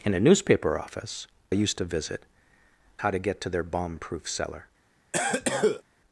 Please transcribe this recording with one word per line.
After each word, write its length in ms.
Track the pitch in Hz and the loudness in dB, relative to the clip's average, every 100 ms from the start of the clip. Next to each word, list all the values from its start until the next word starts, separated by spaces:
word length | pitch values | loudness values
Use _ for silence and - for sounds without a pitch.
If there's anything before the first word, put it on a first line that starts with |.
In 120 | - | 2
a 40 | 90 | 4
newspaper 600 | 123 196 - 101 80 76 | 6 6 6 4 4 -2
office, 480 | - - 107 - - _ _ | -4 -10 -10 -12 -14 _ _
I 140 | 98 | 0
used 160 | 104 - | 2 -2
to 60 | |
visit, 420 | 90 82 - - - _ _ _ _ _ _ - | -2 -2 -4 -10 -12 _ _ _ _ _ _ -2
how 120 | 104 | -2
to 80 | 92 | 0
get 240 | 98 90 | -2 -2
to 80 | 95 | -2
their 140 | 87 | -2
bomb 340 | 82 87 87 82 | -2 -2 -2 -6
proof 320 | - 82 - | -8 -8 -6
cellar. 380 | - 78 78 - _ _ _ _ - - - - - 208 - _ _ _ | -6 -6 -8 -18 _ _ _ _ -4 -2 -2 -2 0 0 0 _ _ _